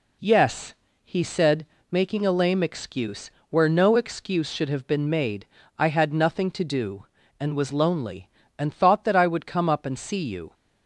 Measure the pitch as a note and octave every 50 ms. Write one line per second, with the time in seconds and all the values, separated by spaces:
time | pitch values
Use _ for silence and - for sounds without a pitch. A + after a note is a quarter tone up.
0 | _ _ _ _ - G3 A3 G3+ C#3+ B2+ - - - - - _ _ _ _ _
1 | _ _ - F3+ D#3+ - - - E3+ D3+ D3+ D#3+ D#3 _ _ _ _ _ F3+ F3+
2 | F#3+ F#3 - G#3 G#3 G3 F3+ F3+ F3+ F3+ F#3 F#3+ F3 D#3+ - - - - - C3
3 | A#2 G#2+ G2+ - - - _ _ _ _ - E3 D#3+ D#3 D#3+ E3+ F#3 G3+ A3+ A#3+
4 | A#3 - - - _ - F#3+ E3+ D3+ - - - D#3+ C3+ D3 C#3 C3 - D3+ D3
5 | D3 D3 D#3+ D#3+ C#3+ A2+ G#2 G2 - _ _ - _ _ _ - D3 D#3+ C#3+ E3
6 | D#3 D3+ D3 D#3+ D#3+ E3 - - F#3+ F#3+ - - F#3 C#3 C#3 C3 A2+ G2 G2 G2
7 | - _ _ _ _ _ _ _ D3 D3+ D3 C#3 C#3+ B2+ C#3 D3 D#3 E3+ F3+ D#3+
8 | B2 G2+ F2+ F#2+ F#2+ _ _ _ _ _ _ - C#3+ D3 - _ F#3+ F3+ G3+ G#3
9 | _ A3+ G3 F#3 F3+ F3 E3 E3+ - - - F3+ F3 E3 D3+ - - C3+ C3 -
10 | - - G#3 G3 E3 A#2+ F#2+ F2+ D#2+ - _ _ _ _ _ _ _